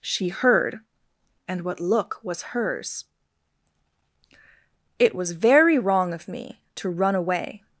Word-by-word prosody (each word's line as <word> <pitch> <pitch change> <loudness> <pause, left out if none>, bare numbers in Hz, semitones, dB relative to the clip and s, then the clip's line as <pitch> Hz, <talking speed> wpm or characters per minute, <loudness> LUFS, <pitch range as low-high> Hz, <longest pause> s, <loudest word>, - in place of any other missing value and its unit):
She 185 -3 -2
heard, 245 +4 +2 0.7
and 185 -2 -5
what 180 +1 -6
look 195 +4 -1
was 175 -4 -6
hers! 240 -1 -5 1.9
"It 485 -1 +4
was 180 -1 -4
very 280 - +6
wrong 190 -6 +1
of 165 +1 -12
me 245 0 -12
to 190 - -5
run 195 +2 0
away!" 185 +3 -3
190 Hz, 125 wpm, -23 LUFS, 180-240 Hz, 1.9 s, very